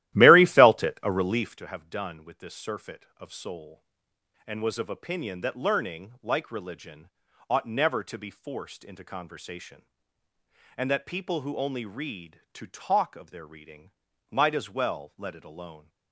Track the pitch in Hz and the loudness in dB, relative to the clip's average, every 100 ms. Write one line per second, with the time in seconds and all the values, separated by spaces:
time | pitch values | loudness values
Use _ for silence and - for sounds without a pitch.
0 | _ 104 123 175 175 - 123 110 78 - | _ 10 12 12 10 10 10 10 -2 -2
1 | 107 92 92 120 101 - 85 92 82 101 | -2 0 0 0 -4 -10 -14 -14 -10 -8
2 | 95 80 78 80 90 - - 107 - 80 | -8 -12 -18 -18 -16 -12 -10 -8 -10 -16
3 | _ _ 87 - 104 87 78 73 _ _ | _ _ -18 -12 -12 -12 -14 -20 _ _
4 | _ _ _ _ - 107 110 104 90 98 | _ _ _ _ -12 -4 -4 -2 -6 -8
5 | - 180 117 90 120 - 165 202 104 82 | -8 -8 -6 -6 -6 -4 -2 -2 -4 -10
6 | 101 123 104 147 - 113 90 82 92 76 | -16 -14 -4 -4 -4 -10 -8 -12 -16 -18
7 | 85 _ _ _ - 131 117 117 151 123 | -20 _ _ _ -2 -2 -2 0 0 0
8 | - 110 101 - - 123 85 - 98 92 | -6 -12 -12 -14 -12 -10 -10 -16 -18 -18
9 | 92 95 85 82 - 87 - 71 _ _ | -12 -12 -12 -16 -14 -14 -14 -20 _ _
10 | _ _ _ _ _ _ - - 131 139 | _ _ _ _ _ _ -20 -6 -2 -2
11 | - 185 185 165 135 127 143 127 107 107 | -4 -10 -4 -6 -4 -6 -4 -6 -10 -10
12 | 151 98 82 - _ - 101 - - 196 | -12 -12 -16 -20 _ -18 -18 -18 -2 -2
13 | 180 - 82 87 76 78 76 76 82 _ | -2 -10 -18 -18 -16 -20 -20 -20 -20 _
14 | _ _ _ 120 151 151 101 110 123 78 | _ _ _ 0 0 0 -6 -4 -4 -4
15 | 71 - 98 85 80 80 87 78 80 _ | -12 -10 -10 -10 -18 -14 -14 -16 -20 _
16 | _ | _